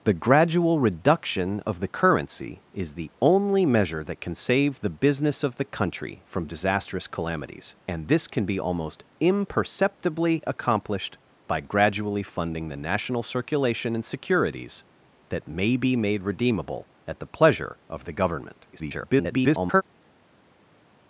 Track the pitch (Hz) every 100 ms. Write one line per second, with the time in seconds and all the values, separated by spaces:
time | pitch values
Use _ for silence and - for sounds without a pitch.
0 | - 85 110 143 165 170 165 165 117 82
1 | 135 165 - 98 90 101 - 87 95 -
2 | 185 123 71 - 60 92 _ - 82 76
3 | 78 _ 135 190 202 196 175 117 92 80
4 | 76 71 - 85 - 127 143 131 101 78
5 | 143 139 147 - 139 - 139 - 95 -
6 | 57 50 _ 95 78 80 95 98 - 92
7 | - - 82 80 67 - - - - 85
8 | 78 160 - - 92 95 90 87 78 -
9 | - _ 165 202 196 - 101 - 196 _
10 | 180 160 170 160 - - - 110 - 101
11 | - - _ _ - 80 71 101 104 101
12 | 104 101 101 - 85 80 80 71 76 98
13 | - 123 - 127 - 147 131 113 120 113
14 | 113 - - 185 92 67 60 - - _
15 | _ _ _ 85 - 82 104 127 127 123
16 | 104 104 92 90 123 101 73 65 - _
17 | - 78 - - 160 110 71 - _ 82
18 | 87 80 92 78 - - - - 78 73
19 | - 135 - 127 131 151 90 190 - _
20 | _ _ _ _ _ _ _ _ _ _